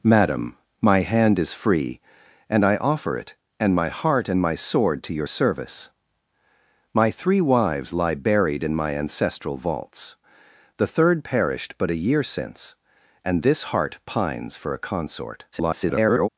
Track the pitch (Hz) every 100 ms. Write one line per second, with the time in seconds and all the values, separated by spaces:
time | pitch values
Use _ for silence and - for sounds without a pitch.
0 | 110 110 87 65 60 - _ _ 110 98
1 | 85 113 110 92 78 - 113 85 64 64
2 | _ _ _ _ _ 110 98 104 131 151
3 | - 62 - - _ _ 104 90 82 -
4 | 160 135 - 92 85 78 - 151 101 67
5 | - 78 73 - 127 73 64 - - _
6 | _ _ _ _ _ _ _ _ _ 113
7 | 110 - 180 196 156 123 98 71 64 85
8 | 85 76 107 104 87 71 78 80 76 71
9 | 76 - 95 - 78 69 82 69 50 -
10 | - - _ _ _ _ _ - 104 -
11 | 165 170 - 123 80 67 - - 90 85
12 | 95 151 - - 58 - - _ _ _
13 | _ _ 92 87 117 151 - 101 73 -
14 | - 117 87 62 60 - - 65 - 95
15 | 78 - 58 57 - - 82 80 87 110
16 | 110 117 196